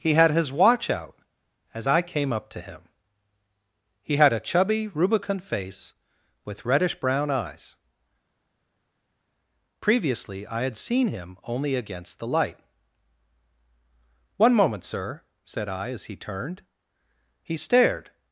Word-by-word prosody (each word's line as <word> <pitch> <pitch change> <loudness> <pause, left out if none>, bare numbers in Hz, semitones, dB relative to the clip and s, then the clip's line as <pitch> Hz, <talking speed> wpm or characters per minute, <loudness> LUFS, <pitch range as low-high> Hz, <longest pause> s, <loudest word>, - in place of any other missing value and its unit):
He 155 -2 +3
had 165 0 +7
his 160 -3 +1
watch 225 - +5
out - - -3 0.6
as 115 - -6
I 140 +5 +5
came 150 -7 -2
up 110 -1 -5
to - - -8
him. - - -16 1.1
He 145 - -2
had 145 -2 +7
a 115 - 0
chubby, 215 - +1
rubicund 200 +1 0
face 95 - -6 0.5
with 105 +2 -11
reddish 145 +9 +2
brown 135 +3 0
eyes, 115 - -5 2.0
previously 125 - 0
I 115 +1 -4
had 130 -4 -3
seen 245 - +1
him 90 - -8
only 135 +4 -3
against 90 -8 -6
the - - -7
light. - - 0 1.8
"One 235 +4 +6
moment, 145 - +3
sir," - - -5 0.2
said 105 - -6
I 95 +5 -5
as 125 - -6
he 105 - -9
turned. 130 - -8 0.8
He 165 - -5
stared. 245 +10 +3
140 Hz, 130 wpm, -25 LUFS, -, 2.0 s, had